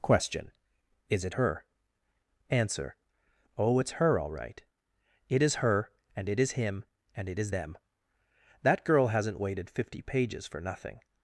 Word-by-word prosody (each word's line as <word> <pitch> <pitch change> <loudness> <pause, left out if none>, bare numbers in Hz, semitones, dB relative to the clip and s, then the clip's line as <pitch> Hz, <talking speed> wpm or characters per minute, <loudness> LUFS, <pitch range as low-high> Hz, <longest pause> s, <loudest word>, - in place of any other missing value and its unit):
Question. - - +2 0.6
Is 105 -3 +1
it 90 -2 -5
her? - - 0 0.8
Answer. 105 - 0 0.6
Oh, 120 +5 +4
it's 130 0 +1
her 165 -1 +4
all 75 - -5
right. 80 - -10 0.6
It 130 +1 +2
is 150 -1 +5
her, 105 -3 +2 0.2
and 100 0 -6
it 100 - -1
is 130 0 +4
him, 105 -4 -3 0.3
and 95 -1 -6
it 90 - -7
is 105 -1 -2
them. 85 -5 -5 0.9
That - - +5
girl 145 -5 +6
hasn't 110 -2 -1
waited 95 -3 -4
fifty - - -5
pages 130 -3 -2
for - - -10
nothing. - - -8
105 Hz, 155 wpm, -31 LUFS, 95-130 Hz, 0.9 s, girl